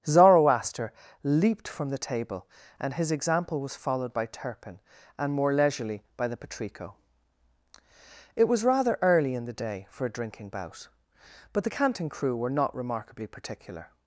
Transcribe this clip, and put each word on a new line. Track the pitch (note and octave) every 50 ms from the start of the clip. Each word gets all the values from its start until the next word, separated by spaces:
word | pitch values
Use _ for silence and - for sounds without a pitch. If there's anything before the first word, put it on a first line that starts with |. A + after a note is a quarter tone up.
| _
Zoroaster | D#3 D3 E3+ F3+ G3 F#3 E3 D3+ D3 B2+ A2+ - - - - A#2 G#2+ _ - - - - _ -
leaped | C#3 D3 D#3 F#3 A3+ A3 - _
from | - - - D3 C#3
the | C3+
table, | B2+ - - C3+ A#2 A#2 - G2+ F#2 - _ - - - - _ _
and | - C#3 C3+
his | D#3+ E3 D#3
example | D#3+ C#3+ - E3+ D#3+ E3+ F3 - E3+ C#3+
was | C#3 C#3 -
followed | - - C#3+ C3 C3 B2+ B2 _
by | A2+ A2+
Turpin, | A#2 - - - B2+ A2+ _ - A2 F#2 - _ _ - - - - _
and | - C#3+ C#3+ C#3+
more | C#3+ C#3 C#3 C#3
leisurely | C#3+ D3 D3 C#3 - A#2+ G#2+ G#2+ G2+ _ _ _
by | - B2
the | A#2+ A#2
patrico. | - - - - - A#2 G2+ _ - F2 F#2 G2+ _ _ _ _ _ _ _ _ _ _ _ _ _ _ _ - - _ _ _ - - - - - - _ _
It | - A3+
was | A3 A#3+ G#3+ A3
rather | B3 C4 C4+ C4 B3 - -
early | F#3 F#3 F3+ E3 D3 C3 B2+
in | B2 A#2+
the | A#2+ A2+
day | - A#2+ A2 G#2 F#2+ F#2 _
for | - - C3+
a | A#2+
drinking | A2+ B2 A#2 A2 - - G#2+ F#2+
bout. | - G2 F#2 E2 - - - - _ _ _ _ _ _ - - - - - _
But | _ G#3 -
the |
Canting | A3 - - C#4 C4+ A#3+ - E3+ D3
Crew | - - C#3+ C3+ B2
were | A#2 A#2 B2+
not | C3+ D3 C#3 - -
remarkably | B2+ B2 B2 A#2+ A2 G#2 - - - A2
particular. | - - A2 - - A2+ _ - - F#2 D#2+ E2 - _ _ _